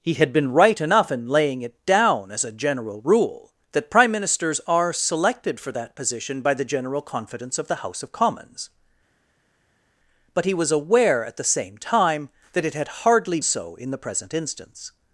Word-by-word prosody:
He 165 -1 -2
had 155 - +2
been 145 -4 +2
right 180 - +6
enough 200 +6 +4
in 120 -2 -5
laying 140 -2 +1
it 120 0 -13
down 190 - +3
as 105 - 0
a - - -9
general 110 -4 -4
rule 435 - +1 0.2
that 445 - -2
Prime 245 - +7
Ministers 170 -7 0
are 170 0 +2
selected 175 +8 -1
for 135 - -9
that 120 -3 -9
position 130 +1 -4
by 140 +1 +2
the 140 +1 -4
general 135 +3 -4
confidence 120 +3 -7
of - - -6
the - - -4
House - - -8
of - - -13
Commons; - - -3 1.6
but 175 - 0
he 195 +2 0
was 165 -3 0
aware 165 - +3
at - - -12
the - - -7
same 95 +3 0
time 155 - +1 0.2
that 180 -2 -1
it 155 - -3
had 150 +8 -5
hardly 225 -8 +4
so 85 -8 -1
in 130 +2 -10
the 135 - -7
present - - -5
instance. 160 -4 -7
150 Hz, 185 wpm, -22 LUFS, 125-185 Hz, 1.6 s, Prime